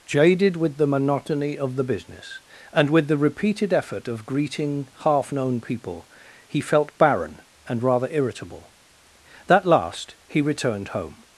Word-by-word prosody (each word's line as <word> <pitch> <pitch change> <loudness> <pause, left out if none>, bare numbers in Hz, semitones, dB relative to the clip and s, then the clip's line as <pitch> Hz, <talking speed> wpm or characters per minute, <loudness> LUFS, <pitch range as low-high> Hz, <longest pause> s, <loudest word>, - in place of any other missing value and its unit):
Jaded 180 +5 +4
with 165 -3 -1
the 150 -1 +3
monotony 145 +1 -1
of 135 -2 -4
the 135 - 0
business, 390 - -8 0.3
and 150 -3 +4
with 160 -1 +4
the 155 -1 +2
repeated 205 +8 0
effort 100 - -1
of 115 -2 -7
greeting 145 0 -3
half 145 -2 +1
known 130 -4 -2
people, 110 -9 -9 0.4
he 150 - -2
felt 150 0 +1
barren - - +2 0.2
and 120 -1 -4
rather 130 0 +2
irritable. 135 -8 -5 0.7
That - - +6
last - - +1
he 155 - 0
returned 130 -9 -2
home. - - -9
145 Hz, 150 wpm, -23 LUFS, 130-155 Hz, 0.7 s, That